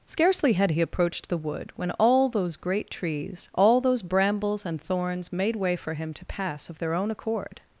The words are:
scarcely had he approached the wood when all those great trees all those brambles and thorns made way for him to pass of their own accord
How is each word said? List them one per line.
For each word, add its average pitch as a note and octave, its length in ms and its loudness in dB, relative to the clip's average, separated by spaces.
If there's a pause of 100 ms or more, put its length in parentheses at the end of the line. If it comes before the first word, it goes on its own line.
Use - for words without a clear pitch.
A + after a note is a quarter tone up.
scarcely D#4+ 480 2
had F#3 180 2
he D#3+ 100 2
approached - 480 -2
the F3 80 -2
wood D#3 380 -6
when F3+ 160 -4
all B3+ 360 4
those F#3 280 -2
great F#3+ 340 -4
trees D#3+ 640 -6
all A3+ 240 6
those B3+ 240 2
brambles G3+ 640 0
and D#3+ 160 -4
thorns F3+ 500 -4
made G3 240 0
way F#3 200 0
for D#3+ 180 -8
him D#3+ 200 -6
to - 120 -14
pass E3 440 -6
of D#3+ 100 -14
their D#3+ 140 -2
own G3 180 0
accord - 500 -6 (180)